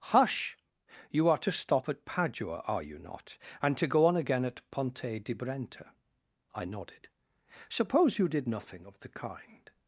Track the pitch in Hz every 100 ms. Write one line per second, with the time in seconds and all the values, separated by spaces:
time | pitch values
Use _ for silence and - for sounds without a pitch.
0 | - 214 247 - - - _ _ _ -
1 | - 147 165 151 - - - 135 - 143
2 | - - 165 - 98 82 - 101 76 73
3 | 87 - - - - - 143 139 147 156
4 | 165 175 143 127 127 - _ - 135 127
5 | 120 110 104 117 127 135 120 - - _
6 | _ _ _ _ _ - 92 104 - -
7 | - _ _ _ _ - - - - 294
8 | 330 - 175 151 127 110 - 90 95 _
9 | - - 117 92 - - - _